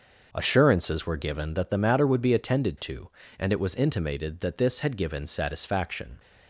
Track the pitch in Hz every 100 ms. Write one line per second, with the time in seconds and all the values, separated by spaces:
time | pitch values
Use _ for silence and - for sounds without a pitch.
0 | _ - _ - - 127 147 95 - 80
1 | - 78 76 73 76 82 90 101 107 131
2 | 143 127 123 117 - 131 117 73 - 67
3 | - - - - 95 104 92 - 147 107
4 | 78 71 78 82 90 - 123 - 147 101
5 | 82 73 73 - 73 78 - 98 - -
6 | - - _ -